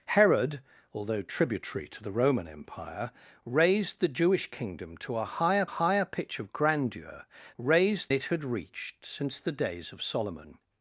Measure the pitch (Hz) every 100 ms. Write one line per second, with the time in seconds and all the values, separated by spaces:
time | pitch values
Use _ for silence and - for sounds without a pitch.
0 | - 202 208 123 131 143 _ _ _ 107
1 | 104 110 92 - 151 104 - - 73 -
2 | 104 104 135 123 80 76 76 - 80 85
3 | 120 - - - - 131 175 208 190 -
4 | 170 127 170 196 - - 110 85 82 82
5 | - 113 107 - 170 202 185 - 170 202
6 | 180 - - - 104 - 151 151 127 85
7 | 78 73 - - - - 123 165 190 202
8 | - 135 - 165 139 113 78 - - _
9 | - - 143 - - 143 117 87 82 -
10 | - 127 104 78 76 - _ _